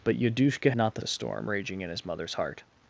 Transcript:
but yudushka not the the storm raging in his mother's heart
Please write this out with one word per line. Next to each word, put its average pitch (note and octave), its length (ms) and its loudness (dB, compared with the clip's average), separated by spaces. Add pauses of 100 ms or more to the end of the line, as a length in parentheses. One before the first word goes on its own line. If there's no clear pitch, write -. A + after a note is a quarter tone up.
but A2+ 140 4
yudushka B2 580 4
not A2 180 2
the A2+ 80 -6
the A#2 80 -6
storm G#2+ 400 -4
raging G2 320 -4
in F2+ 100 -6
his E2+ 140 -6
mother's E2+ 300 -6
heart D2+ 280 -4 (280)